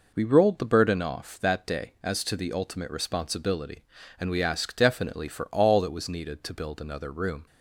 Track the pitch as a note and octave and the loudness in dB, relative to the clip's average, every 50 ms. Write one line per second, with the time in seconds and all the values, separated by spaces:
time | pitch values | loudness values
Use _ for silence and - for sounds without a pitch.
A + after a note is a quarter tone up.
0 | _ _ _ G#2 A2 A2+ C3 D#3 F#3+ G#3 F#3 - - A2+ A#2 A2+ A2 G#2+ G2+ F2+ | _ _ _ -2 0 8 8 8 8 8 2 0 0 4 6 6 6 6 4 0
1 | E2+ D#2 C2+ - - - - - - F#2+ F#2 F2+ _ - F2 C2+ - - _ _ | 0 -4 -4 -6 -10 -14 -10 0 0 0 0 0 _ -4 -4 -4 -4 -8 _ _
2 | - F#2 G2 - - - G#2+ E2+ F#2 F2 - F#2 F#2 - - F#2 E2+ - D2 D#2 | -6 -4 -4 -4 -4 -4 -4 -4 -4 -4 -2 -4 -4 -4 -6 -8 -8 -8 -6 -6
3 | - - - F2 D#2+ - - F2 D#2 G2+ F#2+ E2 D2 C#2+ - - _ _ _ - | -6 -4 -4 -4 -4 -4 -8 -4 -2 -2 -2 -2 -4 -10 -12 -16 _ _ _ -20
4 | - - - _ F#2 F#2 F2+ F2 F2+ E2+ D#2 - - - - - A#2+ B2+ B2 - | -20 -20 -10 _ -4 -2 0 0 0 0 0 -2 -6 -8 0 2 2 2 4 0
5 | F#2+ E2 - D#2+ D#2 D2+ - - - - - G2 G#2 A2 G#2+ G2+ F2+ E2 D#2 E2+ | -8 -8 -6 -8 -10 -10 -8 -10 -10 -6 0 4 4 6 6 4 2 0 -6 -8
6 | - - F2+ E2+ D#2+ D2 D2 D2 - - E2+ - E2 D2+ D2+ - D2+ D2+ D2 C#2+ | -8 -6 -8 -8 -8 -10 -12 -12 -12 -14 -8 -8 -8 -8 -8 -10 -10 -10 -10 -8
7 | D2 D2 C#2 D#2 F#2 F#2+ E2 C#2+ D#2+ _ _ _ | -10 -10 -6 -4 -4 -4 -4 -6 -12 _ _ _